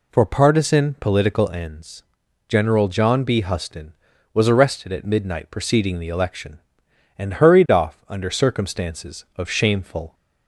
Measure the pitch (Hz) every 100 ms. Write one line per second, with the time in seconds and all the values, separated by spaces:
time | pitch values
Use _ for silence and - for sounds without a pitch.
0 | _ - 107 - 143 156 147 151 147 139
1 | 107 98 101 - 101 87 82 78 - -
2 | _ _ _ _ _ 110 107 110 101 92
3 | 110 127 123 117 92 87 - 82 78 _
4 | _ _ _ 107 110 117 139 - - 95
5 | 101 107 98 82 - 107 - 117 98 87
6 | 82 85 90 - 85 78 _ _ _ _
7 | _ - 98 95 156 185 180 95 76 -
8 | _ 98 92 - 131 - 98 - 85 80
9 | - - - - 90 - 113 101 90 -
10 | 82 _ _ _